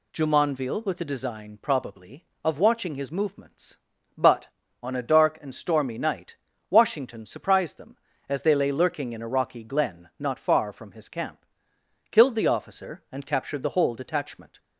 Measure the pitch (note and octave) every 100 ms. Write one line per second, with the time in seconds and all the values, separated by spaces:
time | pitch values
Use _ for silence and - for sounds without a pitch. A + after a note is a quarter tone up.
0 | _ - D#3 D3+ D3 C3 B2+ F3+ A3 F3
1 | D3 C3 B2 A2 G#2+ G#2 - C3+ A2 F#2+
2 | F2+ C3+ _ _ D#3 C#3+ G#3 A3+ E3+ C#3
3 | C3 E3+ G#3 - E2 - - - _ _
4 | _ - D#3+ C3+ - _ _ _ B2 B2+
5 | A#2 D#3 D#3 D#3 C#3+ - - D#3+ C#3 A2+
6 | D3+ G2 - - _ _ _ G3+ A3+ D#3+
7 | B2+ A2+ G#2+ - - F#3+ E3+ - F2 -
8 | _ _ - C#3 D#3+ C#3+ C#3 C#3 F3 E3
9 | B2+ A2+ A2+ C3 B2 B2 A2 C#3 B2+ E2+
10 | E2+ _ C#3+ C3+ - D3+ G#2 - G#2+ G2+
11 | - E3+ D3 - _ _ _ _ _ _
12 | _ - C4 A3 E3 A2+ - - G2+ E3
13 | _ C3+ C#3 C#3 - C#3+ C3+ F#3 D3+ A#2+
14 | C3 D3+ C#3 - E3 _ _